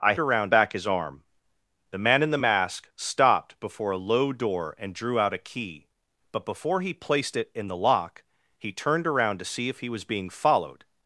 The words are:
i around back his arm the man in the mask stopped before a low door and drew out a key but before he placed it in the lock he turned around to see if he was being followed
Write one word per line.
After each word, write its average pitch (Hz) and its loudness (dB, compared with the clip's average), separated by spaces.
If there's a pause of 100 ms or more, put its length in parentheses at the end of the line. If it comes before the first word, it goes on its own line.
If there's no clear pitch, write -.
i 104 4
around 117 0
back 110 6
his 92 -4
arm 80 -2 (680)
the 95 -8
man 123 4
in 156 0
the 147 0
mask 104 0
stopped - 2
before 104 -4
a 95 0
low 117 0
door 95 -4
and 98 -10
drew 120 -2
out 101 2
a 92 -6
key 92 -12 (420)
but 110 -6
before 165 -2
he 185 -6
placed - -2
it 117 -4
in 104 -6
the 92 -6
lock 95 2 (340)
he 104 -8
turned 160 -2
around 113 0
to 90 -10
see 123 -6
if - -8
he 123 -8
was 110 -6
being 95 -4
followed 92 0 (200)